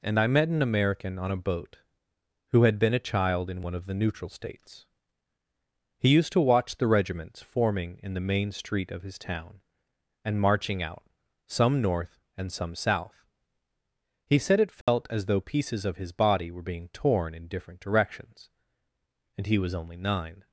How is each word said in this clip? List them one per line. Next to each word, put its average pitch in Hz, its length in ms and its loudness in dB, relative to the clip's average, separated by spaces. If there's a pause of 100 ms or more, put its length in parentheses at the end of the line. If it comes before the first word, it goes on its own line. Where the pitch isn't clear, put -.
And 107 160 0
I 110 80 4
met 143 200 4
an 160 160 0
American 101 560 0
on 92 120 -4
a 92 120 -4
boat - 360 -4 (680)
who 117 160 6
had 107 160 4
been 113 140 4
a 127 140 -2
child 92 420 0
in 90 120 -6
one 87 160 -6
of 87 100 -6
the 95 80 -6
neutral 101 360 -2
States. - 560 -14 (1120)
He 131 120 2
used 156 240 4
to 185 80 4
watch 123 360 2
the 123 100 0
regiments 92 540 0
forming 98 600 -2
in 98 120 -8
the 92 160 -4
main 101 240 0
street - 380 -4
of 95 120 -10
his 98 160 -12
town, 87 400 -10 (640)
and 107 160 -2
marching 98 420 2
out, 82 220 -10 (440)
some 127 340 2
north 87 360 -2 (200)
and 95 140 -6
some 85 240 -8
south. - 500 -4 (1000)
He 147 140 2
said 202 220 2
it 208 100 2
felt - 400 -2
as 104 140 -4
though 98 160 2
pieces 120 420 -4
of 95 140 -4
his 90 160 -10
body 98 360 2
were 87 120 -12
being 85 280 -8
torn 90 460 0
in 82 140 -14
different 92 320 -10
directions. - 680 -2 (880)
And 98 100 -6
he 107 120 4
was 90 160 -2
only 85 220 -10
nine. 90 560 -4